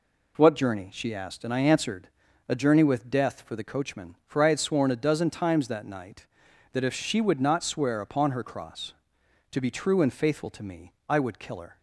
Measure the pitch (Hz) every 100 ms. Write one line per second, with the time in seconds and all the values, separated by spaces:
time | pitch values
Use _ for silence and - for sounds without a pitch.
0 | _ _ _ - 156 151 131 107 92 -
1 | 117 104 92 - 117 123 143 156 - 92
2 | - _ _ _ - 120 143 151 151 123
3 | 123 135 135 - - 110 107 131 143 -
4 | 85 - _ 147 156 151 - 151 135 120
5 | 147 156 170 - 170 160 123 110 107 95
6 | 92 - _ _ _ _ _ 131 127 -
7 | - 214 214 143 139 165 - - 135 110
8 | 98 139 147 127 110 104 82 - - _
9 | _ _ _ _ _ 139 127 - 190 190
10 | 139 - 156 143 - - 104 85 92 _
11 | - 151 123 - - 101 85 -